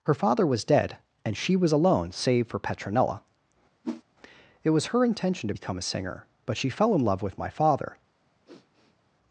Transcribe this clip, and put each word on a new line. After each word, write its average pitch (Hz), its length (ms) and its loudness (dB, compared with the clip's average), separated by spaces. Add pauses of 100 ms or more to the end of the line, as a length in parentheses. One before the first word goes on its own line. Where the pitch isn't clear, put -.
Her 156 120 2
father 214 320 2
was 127 160 0
dead 101 340 2 (260)
and 107 140 -2
she - 180 0
was 180 160 2
alone 147 400 2
save 120 360 0
for 104 120 -6
Petronella. 104 640 -2 (1400)
It 160 60 2
was 156 160 2
her 247 180 2
intention 190 440 -2
to 98 60 -4
become 95 300 -6
a - 100 -6
singer; 95 380 -8 (180)
but 110 120 -4
she 135 120 -2
fell 214 260 2
in 139 100 2
love 98 180 2
with 95 160 -6
my 87 100 -6
father. - 480 0 (1300)